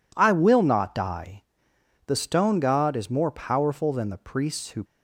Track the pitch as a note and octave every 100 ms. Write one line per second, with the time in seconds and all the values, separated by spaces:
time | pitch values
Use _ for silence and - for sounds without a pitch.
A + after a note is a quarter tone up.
0 | _ - G#3+ F3+ F#3 B3 E3 A2 F#2+ -
1 | F#2 F2 E2 G2+ _ _ _ _ _ _
2 | - C#3 - E3 G#3 G3+ C3 C#3 D3+ B2+
3 | G2+ B2+ D#3+ - - C3 D3 C#3 D#3 C3
4 | G#2 F#2+ - C3+ D3+ - - A2 G2+ _